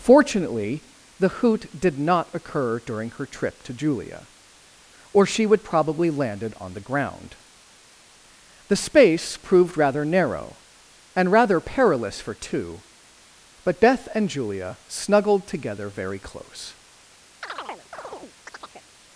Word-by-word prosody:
Fortunately, 160 - +4 0.3
the 190 - +4
hoot 220 -1 -1
did 180 -7 0
not 165 +3 +1
occur 130 -8 -4
during 115 -1 -8
her 140 +1 -10
trip - - -7
to 130 - -12
Julia, 145 +2 -5 0.8
or 200 -1 +7
she 220 +3 +1
would 215 -2 +4
probably 160 +1 0
landed 115 -8 -5
on 90 0 -13
the 100 0 -14
ground. 135 -2 -5 1.3
The 200 - +3
space 185 - +4
proved 180 -3 +3
rather 150 -1 +2
narrow, 170 +2 -1 0.6
and 185 0 +2
rather 215 -5 +6
perilous 260 - 0
for - - -9
two, - - -8 0.8
but 180 0 -1
Beth 245 +2 +4
and 215 -2 +1
Julia 100 - -7
snuggled 205 -1 +2
together 105 - -8
very 95 -1 -8
close. - - -15
160 Hz, 115 wpm, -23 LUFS, 120-200 Hz, 1.3 s, or